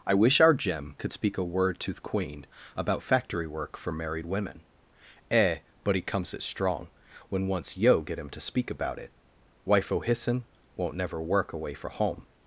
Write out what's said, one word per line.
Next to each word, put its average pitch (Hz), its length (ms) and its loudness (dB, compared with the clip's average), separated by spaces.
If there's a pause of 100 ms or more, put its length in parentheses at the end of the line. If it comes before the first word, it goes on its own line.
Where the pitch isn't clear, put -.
"I 98 80 4
wish 113 260 6
our 160 140 8
Jem 73 420 -4
could - 160 -4
speak - 240 -2
a 92 80 -2
word 90 360 2
to - 120 -2
th' - 100 -8
Queen 78 440 -4 (280)
about 92 280 -2
factory 101 440 0
work 76 300 -6
for - 160 -4
married 80 340 -4
women. 95 400 -4 (680)
Eh! 95 280 4 (240)
but 98 140 2
he 90 60 0
comes - 320 -2
it - 100 -6
strong, - 480 -2 (380)
when 95 180 0
once 92 280 -2
yo 98 260 6
get 80 180 -6
him 73 100 -8
to - 100 -12
speak - 300 -2
about 69 300 -4
it. - 100 -12 (560)
Wife 101 260 4
o' 90 80 2
his'n 120 460 0 (300)
won't 87 180 -2
never 87 260 -4
work 90 320 0
away 78 220 -6
fra' - 160 -8
home." - 380 -2 (180)